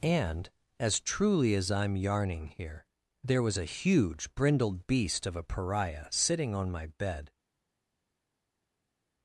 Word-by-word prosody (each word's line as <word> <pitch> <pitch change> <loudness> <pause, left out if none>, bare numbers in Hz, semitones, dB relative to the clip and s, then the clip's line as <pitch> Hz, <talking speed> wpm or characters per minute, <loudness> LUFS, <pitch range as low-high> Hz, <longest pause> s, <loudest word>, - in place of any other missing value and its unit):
And, 100 - 0 0.3
as - - +3
truly 185 - +3
as 95 -1 0
I'm 100 -1 0
yarning 95 -6 -2
here, 80 -2 -11 0.4
there 130 -1 +2
was 110 -3 +1
a 90 - -3
huge 110 - +1
brindled 120 -10 +1
beast 120 -11 +1
of 95 -3 -5
a 85 - -6
pariah 90 -6 -4
sitting 155 -11 +2
on 95 -2 -3
my 80 -2 -7
bed! 80 -2 -7
100 Hz, 130 wpm, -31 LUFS, 85-125 Hz, 0.4 s, as